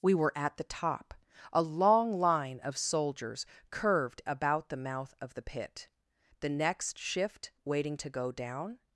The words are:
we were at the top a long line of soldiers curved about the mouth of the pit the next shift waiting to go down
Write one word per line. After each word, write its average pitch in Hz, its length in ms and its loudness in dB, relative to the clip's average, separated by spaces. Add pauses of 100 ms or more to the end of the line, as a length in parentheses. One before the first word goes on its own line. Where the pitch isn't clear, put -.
we 190 120 6
were 156 220 4
at 147 220 -2
the 156 60 -8
top - 500 -4 (400)
a 165 80 6
long 196 580 4
line 151 420 2
of 139 160 -6
soldiers 135 680 -2 (240)
curved 170 560 2
about 147 440 0
the 143 80 -6
mouth 131 440 -6
of - 140 -10
the 123 60 -8
pit - 480 -10 (500)
the 147 100 -4
next 156 480 -2
shift - 540 -4 (140)
waiting 147 320 -2
to 143 120 -10
go 127 220 -4
down 135 480 -8 (160)